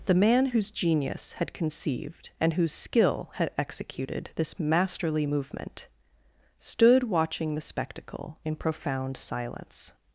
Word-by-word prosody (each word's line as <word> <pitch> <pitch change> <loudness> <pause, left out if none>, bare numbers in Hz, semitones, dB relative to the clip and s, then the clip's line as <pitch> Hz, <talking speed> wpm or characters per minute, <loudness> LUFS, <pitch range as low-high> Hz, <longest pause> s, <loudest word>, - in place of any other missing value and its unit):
The 185 - +6
man 235 +8 +6
whose 225 -5 0
genius 160 -8 0
had 170 - -4
conceived 155 -2 -4
and 165 0 +3
whose 165 -2 +2
skill - - +3
had - - -1
executed 130 0 -5
this 160 +3 -1
masterly 160 -2 +1
movement 145 -1 -4 0.7
stood 245 +3 +6
watching 160 -6 0
the 155 - -4
spectacle 155 +1 -6
in 155 0 -2
profound 135 -5 -3
silence. 120 -1 -4
160 Hz, 125 wpm, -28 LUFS, 150-185 Hz, 0.7 s, The